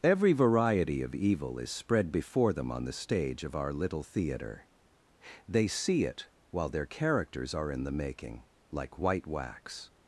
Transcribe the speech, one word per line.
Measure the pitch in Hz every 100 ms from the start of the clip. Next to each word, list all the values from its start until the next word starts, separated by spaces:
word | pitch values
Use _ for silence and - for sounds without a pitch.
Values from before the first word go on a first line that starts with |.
Every | 160 190 202
variety | 139 123 113 117 101 80 69
of | 64
evil | 65 101 85 67 62
is | 60
spread | - - 113 87
before | 85 - 131 113
them | 80 62
on | 62
the | 64
stage | - - 101 69 64
of | 76
our | 73 71
little | 71 90 80
theater. | 71 110 78 62 57 52 - _ _ _ _ _ - -
They | - 110 104
see | - - 175
it | 76 - - _ _
while | 90 76
their | 78 71
characters | - 160 139 85 - 65
are | 80 76
in | 67
the | 67
making, | 73 71 64 58 57 - _ _
like | 73 67 -
white | 92 95 78
wax. | 76 64 - - - - _